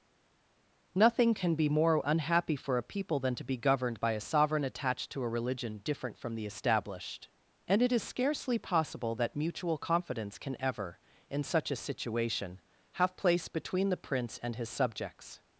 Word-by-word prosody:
Nothing 230 Hz, +3 st, +7 dB
can 180 Hz, -5 st, +1 dB
be 155 Hz, -1 st, +2 dB
more 155 Hz, +1 st, +4 dB
unhappy 160 Hz, +2 st, +2 dB
for 130 Hz, -2 st, -1 dB
a 120 Hz, -, 0 dB
people 165 Hz, -, -2 dB
than 130 Hz, -1 st, 0 dB
to -, -, -7 dB
be 130 Hz, -1 st, -2 dB
governed 125 Hz, -3 st, +2 dB
by 115 Hz, -, +3 dB
a 110 Hz, -1 st, -2 dB
sovereign 150 Hz, +2 st, +3 dB
attached 130 Hz, -1 st, -2 dB
to 135 Hz, -, -4 dB
a 120 Hz, -, -1 dB
religion 120 Hz, -1 st, -3 dB
different 130 Hz, +1 st, -4 dB
from 115 Hz, -1 st, -6 dB
the 110 Hz, -1 st, -4 dB
established; 105 Hz, -3 st, -2 dB, 0.4 s
and 200 Hz, +5 st, +4 dB
it 250 Hz, 0 st, +4 dB
is 235 Hz, -, +3 dB
scarcely 255 Hz, -2 st, 0 dB
possible 150 Hz, -, 0 dB
that 120 Hz, +1 st, -1 dB
mutual 165 Hz, +2 st, -1 dB
confidence 140 Hz, -, -1 dB
can 135 Hz, -3 st, -7 dB
ever, 105 Hz, -9 st, -3 dB, 0.3 s
in 145 Hz, +1 st, -2 dB
such 160 Hz, -3 st, +1 dB
a 140 Hz, -, -1 dB
situation, 115 Hz, -8 st, -3 dB, 0.3 s
have 180 Hz, +1 st, +2 dB
place 175 Hz, -3 st, +2 dB
between 185 Hz, +4 st, -1 dB
the 185 Hz, -, +2 dB
prince 125 Hz, -8 st, -3 dB
and 120 Hz, -1 st, -5 dB
his 120 Hz, -2 st, -4 dB
subjects. 115 Hz, -2 st, -3 dB
140 Hz, 175 wpm, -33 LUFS, 120-170 Hz, 0.4 s, Nothing